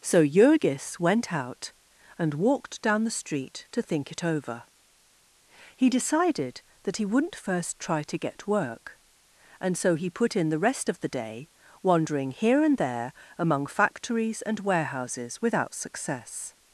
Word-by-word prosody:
So 170 -5 +6
Jurgis 200 - +5
went 190 +6 +2
out, 130 -6 -6 0.4
and 160 -3 0
walked 235 - 0
down 215 -1 +3
the 230 - -1
street 140 -10 -5
to 235 - -1
think 160 -8 -4
it 165 +1 -8
over. 140 -8 -3 1.1
He 260 0 +6
decided 255 - +1 0.2
that 200 - -3
he 215 - -1
wouldn't 275 - +1
first 180 -3 -3
try 160 -3 -2
to 170 - -5
get 165 - -8
work, 200 - -3 0.6
and 185 -2 -1
so 180 -1 +3
he 180 +3 -4
put 235 +5 0
in 170 -6 +2
the 155 0 0
rest 230 - +1
of - - -3
the 155 - -3
day 125 +3 -8 0.3
wandering 155 -7 +2
here 235 - +4
and 295 -4 +5
there 120 0 -2 0.3
among 155 -5 +1
factories 225 - 0
and 215 0 -3
warehouses 135 -10 -2
without 230 -2 0
success. - - -7
180 Hz, 155 wpm, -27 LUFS, 145-225 Hz, 1.1 s, So